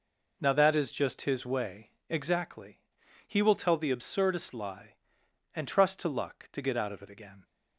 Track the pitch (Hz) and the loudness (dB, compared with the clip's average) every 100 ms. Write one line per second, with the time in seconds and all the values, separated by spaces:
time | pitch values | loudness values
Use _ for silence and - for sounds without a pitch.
0 | _ _ _ _ 143 135 151 151 139 - | _ _ _ _ 2 6 6 4 -2 0
1 | 139 - - 131 123 131 110 95 110 _ | -2 0 -2 -2 -2 -2 -2 -8 -20 _
2 | _ 160 139 175 170 - 104 - _ _ | _ -4 -2 -2 -2 -12 -16 -20 _ _
3 | _ - _ 202 208 208 - 160 151 120 | _ -20 _ 2 4 4 2 2 2 -2
4 | - - 190 175 - 120 101 95 107 _ | -2 0 0 0 -6 -6 -8 -8 -18 _
5 | _ _ _ _ _ - 139 - 185 - | _ _ _ _ _ -8 0 2 2 2
6 | 165 127 85 - - - 131 120 104 101 | -4 -2 -6 -10 -12 -4 -2 -2 -2 -6
7 | 98 101 101 98 - _ _ | -14 -16 -18 -20 -20 _ _